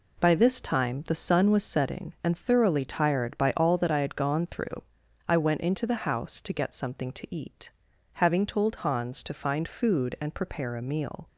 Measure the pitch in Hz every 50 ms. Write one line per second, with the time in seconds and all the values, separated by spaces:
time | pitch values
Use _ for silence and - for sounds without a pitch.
0 | _ _ _ - - 175 170 160 220 254 - - - - 165 131 127 120 123 139
1 | - - 165 - - - 175 175 196 208 208 208 - - - 156 139 - - -
2 | - - - _ - 170 175 - - - 247 247 233 196 156 143 135 - - -
3 | 156 151 143 131 120 117 - - 135 135 - - 165 170 180 175 180 165 156 147
4 | 143 139 - - 139 143 147 160 170 - - - - - - - - _ _ _
5 | _ _ _ _ _ - 170 170 151 156 151 - - 175 190 - - 214 240 220
6 | - - 127 117 - - - - _ - 175 - 143 - - - - 123 131 -
7 | 127 127 - - - - 175 160 127 - _ _ - - _ _ _ _ _ _
8 | _ _ _ - 180 170 165 180 208 - - 208 208 220 - - - 160 135 120
9 | 120 120 131 - - - 151 - - 143 139 151 165 - - - - 233 190 143
10 | 123 123 - - 151 151 - - 185 - - - 135 120 120 117 120 131 147 156
11 | 147 - - - 160 - _